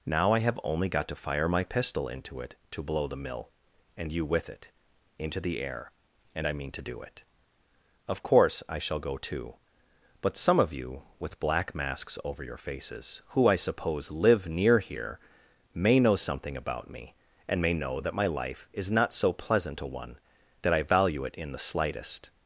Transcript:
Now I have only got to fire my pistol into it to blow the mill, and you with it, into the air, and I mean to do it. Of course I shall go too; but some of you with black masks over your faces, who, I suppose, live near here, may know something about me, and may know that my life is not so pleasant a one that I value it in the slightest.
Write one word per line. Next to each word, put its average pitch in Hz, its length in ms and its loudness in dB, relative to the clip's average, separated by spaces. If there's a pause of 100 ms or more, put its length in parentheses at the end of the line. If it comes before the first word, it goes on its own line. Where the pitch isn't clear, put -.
Now 80 260 4
I 113 80 4
have 117 240 0
only 82 260 0
got 76 200 0
to 76 60 -6
fire 73 320 -2
my 87 160 2
pistol 92 440 -2
into 65 320 -10
it 62 160 -10 (160)
to - 100 -8
blow 76 260 -2
the 67 80 -6
mill, 64 340 -8 (460)
and 85 160 -6
you 82 140 0
with 80 240 0
it, - 200 -16 (500)
into 78 200 -4
the 78 220 -2
air, 64 300 -8 (420)
and 78 140 -2
I 76 80 0
mean 69 200 -6
to - 80 -10
do 62 200 -10
it. - 220 -16 (840)
Of 95 160 -4
course 104 460 4
I 78 100 -6
shall 78 220 -4
go 69 160 -6
too; 62 400 -8 (680)
but - 160 0
some 180 220 4
of 85 140 2
you 65 280 -8 (180)
with 80 200 -6
black 78 360 0
masks 69 480 -6
over 71 200 -6
your 62 160 -10
faces, - 680 -10
who, 127 180 4
I 98 80 6
suppose, 80 560 -4
live 92 360 6
near 98 320 4
here, 57 400 -8 (540)
may 107 260 6
know 117 160 8
something 71 420 -4
about 62 340 -6
me, 58 240 -14 (340)
and 92 120 2
may 85 120 4
know 67 260 -2
that 80 160 -4
my 101 120 0
life 67 460 -4
is 98 180 -4
not 113 240 4
so 92 180 4
pleasant 85 480 0
a 71 60 -6
one 62 300 -10 (440)
that 87 140 4
I 78 80 2
value 85 420 4
it 64 100 -8
in 76 180 -8
the 64 60 -8
slightest. - 720 -2 (160)